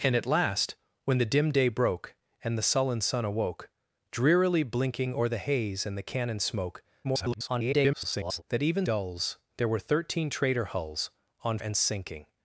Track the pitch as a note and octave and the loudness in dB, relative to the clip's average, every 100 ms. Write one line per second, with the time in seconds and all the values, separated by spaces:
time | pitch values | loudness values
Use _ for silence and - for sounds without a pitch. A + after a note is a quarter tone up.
0 | - A#2+ B2 D#3+ C#3 G2+ - - _ _ | 4 2 2 0 2 -2 -4 -8 _ _
1 | - C3 A2+ C#3 D#3 C#3 C3 A2+ A#2+ F2+ | 0 2 4 2 4 4 2 2 0 0
2 | - _ _ _ A#2 A2+ - C3+ C3+ A#2 | -8 _ _ _ -4 0 2 2 2 0
3 | - B2 G#2+ G#2+ G2 E2+ - _ _ _ | 0 0 0 0 -2 -4 -16 _ _ _
4 | _ - C3 F3+ F#3 F3 C3+ A#2+ C3 B2 | _ 2 4 6 4 2 0 0 0 -2
5 | B2+ B2+ A#2+ A2 C#3+ C#3 G#2+ G2 G#2 G2 | -4 0 0 0 0 0 0 -2 -4 -4
6 | - C3 A#2+ G#2+ - G#2+ F2+ - _ _ | -4 -4 -2 -2 -2 -2 -4 -6 _ _
7 | C3+ C3 A#2+ A#2 - B2 A#2+ C#3+ C#3 C3+ | -4 -2 -2 -4 -4 -2 2 4 4 2
8 | - - F2+ F#2+ - B2 D3 E3+ F3 G#2+ | -4 -4 -4 -6 -4 0 0 0 0 0
9 | F#2+ F2 - - _ - A#2 A2 - D#3 | -2 -4 -6 -8 _ -2 0 0 2 0
10 | D#3+ E3+ D#3 - C3+ B2 G2+ F#2 D#2+ D#2 | 2 -2 -2 0 0 2 0 -4 -4 -6
11 | - _ _ _ A#2 A2 G#2+ G#2 - G#2 | -8 _ _ _ -2 -2 -2 -2 0 -2
12 | F#2 D#2 - _ | -6 -12 -12 _